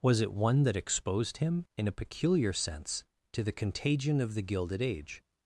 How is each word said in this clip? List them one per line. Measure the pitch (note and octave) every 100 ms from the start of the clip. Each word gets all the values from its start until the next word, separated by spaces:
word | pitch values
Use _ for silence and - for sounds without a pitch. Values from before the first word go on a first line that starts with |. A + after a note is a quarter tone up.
Was | C3 A2+
it | G2+
one | G2 A2+ C3+
that | C3+
exposed | G2 - - - G2 A#2 -
him, | D#3+ E3+ E3+ -
in | G#2
a |
peculiar | - A2 - D#3 F3+ G#2+
sense, | F2+ - D#2 D#2 - - _ _
to | -
the | G#2+
contagion | - G#2 - C#3+ D3 C#3 C#3+
of | A#2
the | G#2+
Gilded | G2 F#2+ F2 F#2+
Age | B2+ E2 D2+ - _ _